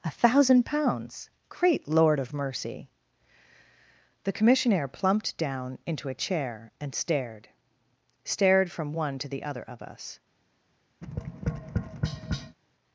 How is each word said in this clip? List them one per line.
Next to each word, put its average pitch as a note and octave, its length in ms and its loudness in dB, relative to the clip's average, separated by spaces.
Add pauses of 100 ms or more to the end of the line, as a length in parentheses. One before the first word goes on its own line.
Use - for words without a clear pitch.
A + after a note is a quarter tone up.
"A D#3 80 -2
thousand B3 540 6
pounds! F3+ 640 -2 (200)
Great - 380 2
Lord D#3 320 4
of C3 140 -4
mercy!" C3 560 -6 (1300)
The G3 100 -2
commissionaire G#3+ 580 4
plumped G3+ 460 0
down C3 480 -4
into D3+ 240 -4
a C3 60 -4
chair A#2+ 640 -4
and C#3+ 160 -8
stared A#2+ 540 -4 (760)
stared F#3+ 480 4
from D3+ 220 -6
one D3 260 -2
to C3+ 100 -8
the C3+ 140 -6
other C3+ 200 -6
of - 180 -12
us. - 380 -14 (2750)